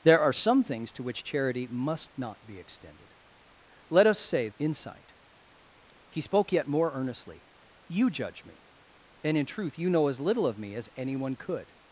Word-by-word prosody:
'There 165 0 +10
are - - +4
some 250 +4 +5
things 115 - -5
to 130 - -10
which 125 -2 -6
charity 130 -3 -2
must 135 +6 -4
not 110 -5 -8
be 105 -4 -16
extended.' 90 - -18 0.7
'Let 190 +6 +8
us 210 -1 +5
say, 205 - 0
insight.' 150 0 -5 1.0
He 155 - -5
spoke 195 +4 +2
yet 170 - +3
more 155 +2 +1
earnestly. 130 -4 -7 0.4
'You 235 +9 +2
judge - - -7
me, - - -22 0.6
and, 155 +1 +2
in 145 -2 +2
truth, 170 -5 -6
you 180 +2 0
know 160 -4 +4
as 135 -1 -3
little 215 +9 +2
of 110 - -1
me 105 -1 -10
as 115 -2 -9
anyone 135 0 -4
could. - - -8
145 Hz, 175 wpm, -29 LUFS, 125-175 Hz, 1.0 s, There